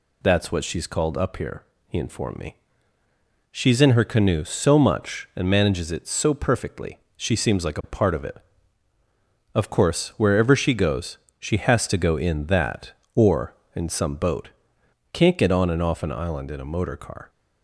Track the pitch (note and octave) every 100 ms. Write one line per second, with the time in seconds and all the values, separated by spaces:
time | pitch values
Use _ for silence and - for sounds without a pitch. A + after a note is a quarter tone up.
0 | _ _ G2 F2 - E2 - F2+ - -
1 | D#2+ D2+ F#2 - C#2 - _ _ _ F#2
2 | B1+ - B1+ G1+ - _ _ _ _ _
3 | _ _ _ _ _ - C3+ A#2+ C#3+ A#2+
4 | G#2+ A2+ G2 E2 D2+ - D3 D3 B2 A#1+
5 | - - - - F#2 G2+ G#2 F#2 E2 E2
6 | - - D3+ C#3+ - B2 C#3 - - -
7 | _ _ - A2+ A#2+ G2 E2 D2 - -
8 | G2+ D#2+ C2 - _ _ _ _ _ _
9 | _ _ _ _ _ A2+ - - F2 -
10 | - - G#2+ G2+ A#2 C#3 - A#2 F2 C2
11 | - - _ _ - G2 - A#2+ - F#2+
12 | F2 D2+ E2+ D#2 D2 F#2 B1 G1+ - _
13 | _ - G#2+ D2 A#1+ _ _ - E2+ -
14 | D#2 C#2+ F2+ D2 - _ _ _ _ _
15 | _ - E3+ F3+ F#2+ F2+ F2+ E2 E2+ D#2+
16 | D#2+ C2+ E2+ D2+ C#2 C#2+ C2+ E2+ E2+ C#2
17 | - - - _ _ _